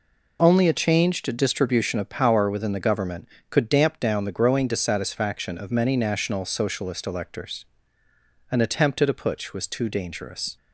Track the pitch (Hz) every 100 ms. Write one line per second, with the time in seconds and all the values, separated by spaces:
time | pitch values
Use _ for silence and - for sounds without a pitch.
0 | _ _ _ _ 170 185 180 147 - 165
1 | 175 175 - 120 135 - 127 120 - 110
2 | 95 - 127 113 101 101 104 98 110 101
3 | 92 87 - - _ - 113 143 151 -
4 | 117 104 101 92 120 135 127 110 - 104
5 | 95 - 107 101 - 87 98 120 120 131
6 | 110 104 - 101 92 - 104 - 92 87
7 | - 90 85 - - - - _ _ _
8 | _ _ _ _ _ 123 113 - 147 -
9 | 143 - 110 - - 95 - - 113 101
10 | 87 - 64 - - - _